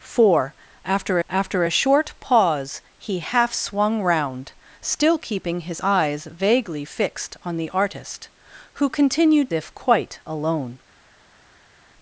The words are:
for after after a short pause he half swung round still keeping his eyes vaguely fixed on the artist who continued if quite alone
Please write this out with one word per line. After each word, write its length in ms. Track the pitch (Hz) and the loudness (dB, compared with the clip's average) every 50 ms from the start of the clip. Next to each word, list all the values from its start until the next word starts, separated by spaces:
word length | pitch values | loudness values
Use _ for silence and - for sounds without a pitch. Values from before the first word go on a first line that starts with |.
for 540 | - - - - 226 202 175 147 131 139 - _ - _ - _ _ | -20 -4 2 4 6 6 6 4 2 -2 -8 _ -20 _ -20 _ _
after 360 | - 190 196 - - 190 175 170 | -2 -2 -2 0 0 0 0 0
after 360 | - 165 190 196 - - 185 170 | 0 -2 -4 -2 -2 -2 -2 0
a 80 | 165 | 0
short 420 | - - - 269 269 294 311 - - - | 0 0 2 4 2 2 2 -2 -10 -18
pause 640 | - - 254 226 196 175 156 143 135 135 - - _ _ _ _ | -2 2 4 4 4 4 0 -2 -4 -8 -12 -16 _ _ _ _
he 180 | - - 196 | -6 -6 -4
half 340 | 175 156 - - 247 233 233 | -4 -4 -2 0 0 0 0
swung 520 | - - - - - 202 208 214 226 220 196 | -2 -8 -8 -6 -2 0 0 0 0 0 0
round 500 | 180 170 160 147 135 131 127 135 - - - _ - - - | 2 2 2 0 -2 -6 -8 -12 -12 -18 -20 _ -20 -20 -12
still 380 | - - - _ - 311 330 | -8 -8 -2 _ 2 2 2
keeping 440 | - - - 214 190 - 175 170 175 | 0 -2 -6 -6 -4 -2 -4 -4 -4
his 200 | 156 170 165 - | -6 -8 -8 -4
eyes 440 | - 196 202 190 160 147 147 147 - | 0 0 2 2 2 0 -2 -6 -8
vaguely 600 | - 165 165 190 202 233 262 220 - 160 147 143 | -14 -8 -2 2 2 2 2 0 -2 -8 -8 -8
fixed 520 | - - - 214 160 - - - - - - - | -10 -4 -2 -2 -2 -2 -8 -12 -12 -14 -10 -8
on 100 | 175 170 | -6 -4
the 160 | 165 165 156 | -4 -4 -2
artist 580 | - 185 202 196 - 135 - - - - - - _ _ _ - - - - _ _ | 0 0 0 0 -2 -10 -12 -14 -16 -16 -18 -20 _ _ _ -20 -20 -20 -20 _ _
who 140 | - 285 269 | -2 -2 -2
continued 640 | - - 285 269 - 294 330 311 311 294 277 254 | 2 2 2 2 4 4 4 6 6 4 2 2
if 200 | 170 160 - - | -2 -4 -4 -6
quite 460 | _ - - - 233 175 123 - - - _ | _ -4 2 2 2 2 2 -4 -12 -16 _
alone 540 | - 156 151 147 160 165 156 131 120 123 127 _ _ _ _ _ _ _ _ _ _ _ _ _ _ _ _ _ _ _ _ _ _ _ _ | -8 -6 -2 -2 0 0 0 -2 -6 -10 -14 _ _ _ _ _ _ _ _ _ _ _ _ _ _ _ _ _ _ _ _ _ _ _ _